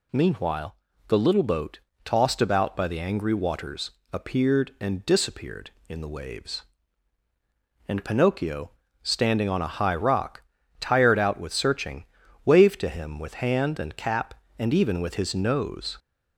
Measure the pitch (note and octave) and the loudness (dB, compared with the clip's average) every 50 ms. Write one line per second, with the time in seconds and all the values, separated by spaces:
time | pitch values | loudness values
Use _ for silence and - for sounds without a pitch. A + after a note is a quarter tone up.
0 | _ _ - B2 D#3+ F#3 D3 G#2 - E2 D#2 D2+ D2+ - - _ _ _ _ _ | _ _ 0 2 2 2 2 0 -2 -2 -2 -4 -6 -10 -14 _ _ _ _ _
1 | _ - A2 G#2 A2 D3 F#3+ G#3 D#3+ G#2+ E2+ D#2 D2 - - - _ _ _ _ | _ 2 2 4 4 4 4 4 2 2 0 -2 -2 -6 -12 -18 _ _ _ _
2 | _ - A#2 A2+ B2 C#3 - - B2 G2 G2+ F#2+ G2 - - - F#2 E2+ E2+ D#2+ | _ -2 2 2 2 2 2 -2 0 2 2 2 2 0 -2 -4 -4 -2 -2 -4
3 | E2+ F#2 G2+ G#2 G#2 A2 A2 G2+ F2+ F2 D#2 - - D2 D2 - - - _ _ | -4 -4 -4 -2 -2 -2 -2 0 -2 -2 -4 -4 -8 -12 -10 -10 -10 -12 _ _
4 | _ _ - F#2 - - - C3 B2+ C3 C#3 C3+ C3+ - - _ G#2 G2 F#2+ F#2 | _ _ -10 -10 -10 -4 -2 0 2 4 2 2 0 -2 -6 _ -4 -4 -4 -4
5 | G2+ - F3+ G3 - - - - - B1+ G1+ G1+ G1+ - _ _ _ _ D#2+ E2 | 0 0 0 0 0 -4 -8 -12 -14 -14 -14 -14 -16 -18 _ _ _ _ -10 -10
6 | D#2 D2 D2+ C#2+ C2+ C2 A#1 G1+ - - - - - _ _ _ _ _ _ _ | -8 -8 -10 -10 -10 -10 -12 -12 -12 -12 -12 -12 -12 _ _ _ _ _ _ _
7 | _ _ _ _ _ _ _ _ _ _ _ _ _ _ _ _ _ - G#2 G2+ | _ _ _ _ _ _ _ _ _ _ _ _ _ _ _ _ _ -6 -6 -6
8 | - - A2 A#2+ D#3+ G3+ - - - D#2+ D2 C#2+ D2+ - _ _ _ _ _ _ | -4 -2 2 4 4 4 2 0 -6 -4 -4 -6 -8 -10 _ _ _ _ _ _
9 | _ - - - A#2+ A2+ A2 G#2+ G#2+ G2 F#2+ F#2 E2+ D#2+ - - G#2 F#2+ F2 D#2+ | _ -6 -2 0 2 2 2 2 2 0 0 -2 -2 -4 -4 -2 0 0 0 2
10 | F#2+ C3 C3+ G2+ F2 - - - _ _ _ _ _ _ _ - - - B2 C3 | 2 2 2 2 -2 -6 -14 -20 _ _ _ _ _ _ _ -14 -2 2 4 6
11 | B2+ A#2+ A2 G2+ G#2 G2+ G2+ - E2 D#2+ - - - C3+ C#3 - - - C2+ C2 | 6 6 6 6 4 2 0 -2 -8 -6 -6 -2 0 0 0 -2 -6 -10 -10 -12
12 | - _ _ _ _ - - _ _ C3 D3 F3+ G3 G3+ - - - F2+ - E2+ | -16 _ _ _ _ -20 -20 _ _ 6 8 8 8 8 6 0 -6 -4 -4 -6
13 | D#2 D2+ D2+ D2 D2+ - - - B2 B2 B2+ B2+ C3+ D3 D#3 - - D#2 - - | -8 -8 -8 -10 -10 -12 -8 -4 -2 0 0 0 0 -2 -4 -4 -8 -8 -10 -6
14 | - A#2 A2 A2+ - - - _ _ _ _ - A#2 A#2 C#3 F#3 G3+ A#2 F#2 F2 | -4 -2 -2 -2 -4 -6 -12 _ _ _ _ -4 -2 2 2 2 2 2 0 -2
15 | F2 E2+ - - F#2+ - - F#2+ F#2+ A2 C3+ D3 G#2 - - - - - - - | -2 -4 -2 -4 -4 -2 -2 -2 0 0 0 -2 -2 -6 -8 -10 -12 -12 -12 -12
16 | _ _ _ _ _ _ _ | _ _ _ _ _ _ _